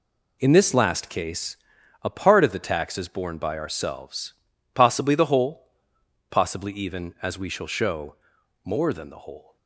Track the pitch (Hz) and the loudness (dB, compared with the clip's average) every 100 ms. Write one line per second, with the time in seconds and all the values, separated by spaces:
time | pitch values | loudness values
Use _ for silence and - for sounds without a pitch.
0 | _ _ _ _ 135 165 202 127 101 82 | _ _ _ _ 6 6 6 4 2 0
1 | - 95 82 82 - - _ _ _ _ | -6 -6 -6 -6 -10 -14 _ _ _ _
2 | 107 - 190 208 139 92 - 87 82 - | -8 2 6 6 6 0 -2 -2 -2 -6
3 | 87 98 90 82 78 78 78 - 82 65 | -8 -6 -6 -4 -6 -6 -8 -6 -6 -6
4 | 67 - - _ _ _ _ - 120 - | -12 -12 -12 _ _ _ _ 4 4 4
5 | 131 147 156 135 127 160 _ _ _ _ | 0 2 2 2 0 -6 _ _ _ _
6 | _ _ _ - 90 98 98 101 95 90 | _ _ _ 0 0 -4 -8 -6 -8 -6
7 | 85 - 92 90 92 - 82 - 107 78 | -10 -8 -8 -6 -10 -8 -8 -2 -2 -2
8 | 73 _ _ _ _ _ - 110 165 87 | -10 _ _ _ _ _ -6 -2 -2 -4
9 | 73 78 - 73 _ _ | -10 -16 -16 -18 _ _